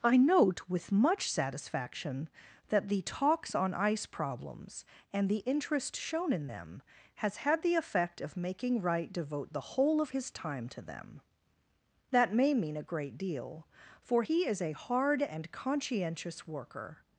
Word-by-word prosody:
I 240 +2 +7
note 255 - +7
with 180 0 -3
much 280 - +4
satisfaction 135 +2 -3 0.4
that 205 -2 +3
the 200 -1 +1
talks 305 - +1
on 190 0 +1
ice 210 +3 +1
problems - - -7 0.3
and 200 -1 +1
the 210 -1 0
interest 290 +1 -1
shown 325 -2 -1
in 150 -5 -3
them - - -11 0.3
has 210 -2 -2
had 315 +3 +2
the 345 -1 +3
effect 175 - 0
of - - -7
making 190 +7 -1
Wright 170 -2 0
devote 145 -4 -5
the 145 -2 -7
whole 305 +4 +4
of 305 -4 -1
his 265 -1 -3
time 135 -7 -6
to - - -12
them. - - -13 0.9
That 245 -4 +5
may 275 +5 +5
mean 155 - 0
a 150 - -6
great 150 -5 -6
deal, 160 -3 -6 0.3
for 235 -1 +2
he 320 +9 +2
is 205 -3 -1
a 160 -3 -2
hard 270 - +1
and 160 - -4
conscientious 185 - -3
worker. 145 -6 -10
200 Hz, 160 wpm, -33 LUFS, 165-270 Hz, 0.9 s, I